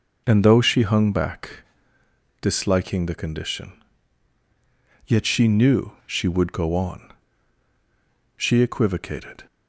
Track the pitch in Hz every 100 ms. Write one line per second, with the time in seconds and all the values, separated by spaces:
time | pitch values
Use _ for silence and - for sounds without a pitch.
0 | _ _ - 107 104 117 123 127 104 107
1 | 107 95 80 - - - _ _ _ _
2 | _ _ _ _ 101 - - 92 - 95
3 | 87 85 82 80 - - - - _ _
4 | _ _ _ _ _ _ _ _ _ _
5 | - 110 - - 113 104 131 120 - -
6 | - - 92 87 87 - 82 87 92 -
7 | - - _ _ _ _ _ _ _ _
8 | _ _ _ _ - 120 120 - 110 92
9 | - 76 - - - _